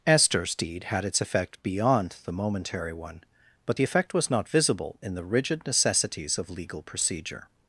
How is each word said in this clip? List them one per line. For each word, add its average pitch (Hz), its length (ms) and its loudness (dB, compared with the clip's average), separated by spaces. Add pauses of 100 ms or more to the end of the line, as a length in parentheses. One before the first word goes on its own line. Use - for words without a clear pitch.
Esther's 147 480 6
deed 85 300 -6
had 98 200 -2
its 95 160 0
effect - 400 -2
beyond 104 540 2 (100)
the 92 60 -6
momentary 90 640 -4
one, 82 300 -14 (420)
but 123 120 0
the 139 80 2
effect - 300 2
was 175 160 0
not 113 180 2
visible 110 540 2
in 95 120 -6
the 87 120 -4
rigid 139 400 0
necessities 98 720 0
of 87 120 -6
legal 85 320 -8
procedure. - 680 -6 (180)